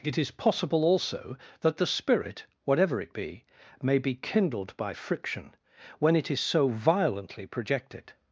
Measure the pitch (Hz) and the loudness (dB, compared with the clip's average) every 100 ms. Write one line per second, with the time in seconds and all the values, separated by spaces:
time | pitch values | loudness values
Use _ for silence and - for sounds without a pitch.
0 | 151 139 143 - 233 - 151 160 160 185 | -2 -2 -4 0 0 0 0 2 4 2
1 | - - - 135 - - 160 - 180 - | 0 -8 -10 -14 -16 0 0 0 -2 -2
2 | - 208 - - - _ - 139 180 117 | 2 2 0 -10 -18 _ 0 2 2 0
3 | 98 110 85 90 _ _ - - 131 139 | -4 -6 -8 -10 _ _ -20 -6 0 2
4 | 135 127 - 220 185 113 95 - 104 - | 0 -4 -2 0 0 -2 -8 -6 -6 -6
5 | - 175 - - - _ _ _ - - | -6 -6 -4 -10 -12 _ _ _ -20 0
6 | 151 165 - 139 - 170 139 110 120 190 | 4 4 2 -4 0 2 2 4 2 4
7 | 160 101 98 - 95 - 107 135 _ - | 2 0 -8 -12 -8 -6 -2 -4 _ -18
8 | - - _ | -18 -20 _